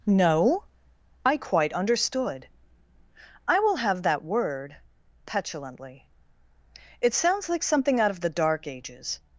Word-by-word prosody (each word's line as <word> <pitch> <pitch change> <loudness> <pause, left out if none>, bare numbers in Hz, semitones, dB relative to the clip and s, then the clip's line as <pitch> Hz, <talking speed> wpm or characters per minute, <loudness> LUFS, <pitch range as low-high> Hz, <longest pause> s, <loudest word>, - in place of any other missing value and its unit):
"No? 190 - +4 0.6
I 265 +4 +4
quite 165 - 0
understood" 235 +6 -1 1.0
"I 365 - +5
will 420 -1 +3
have 195 - -1
that 155 -5 +1
word," 145 - -3 0.5
petulantly. 135 -2 -8 0.9
"It 485 - +3
sounds 365 +2 +2
like 340 -2 -1
something 275 -4 +2
out 210 -1 +4
of 185 -3 -9
the 170 - 0
dark 155 -1 0
ages." 125 -2 -8
190 Hz, 120 wpm, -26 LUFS, -, 1.0 s, I